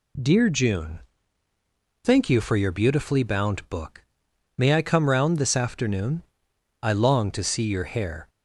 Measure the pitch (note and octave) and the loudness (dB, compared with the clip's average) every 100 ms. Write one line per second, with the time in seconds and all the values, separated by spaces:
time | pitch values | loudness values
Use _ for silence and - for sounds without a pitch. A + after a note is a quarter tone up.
0 | _ - B2+ G3 A#3+ C#3 B2 F#2+ D#2+ D#2+ | _ -6 2 4 4 2 0 0 -6 -14
1 | - _ _ _ _ _ _ _ _ _ | -18 _ _ _ _ _ _ _ _ _
2 | - C4 - A#2+ - A2 G2 F2+ A2+ C#3+ | 2 2 4 0 2 0 0 2 0 0
3 | - C#3 A2+ G2+ G#2 G2 - F2 D#2 - | -2 -2 0 -2 -2 -4 -8 -10 -10 -18
4 | _ _ _ _ _ - B2+ D#3 D#3 E3 | _ _ _ _ _ 0 2 2 2 2
5 | D3 C3 D3 E3 C3 C3 B2 - A#2 G2 | 4 2 2 0 0 -2 -4 -4 -2 -2
6 | G#2+ E3 - _ _ _ _ _ A2+ G#2 | -2 -4 -8 _ _ _ _ _ -2 2
7 | A#2+ C#3 G#2 G#2+ F#2 - A2 F#2+ F2+ A#2+ | 2 2 0 -4 -6 -4 -2 -2 -4 -4
8 | F#2 D#2+ - _ | -6 -8 -16 _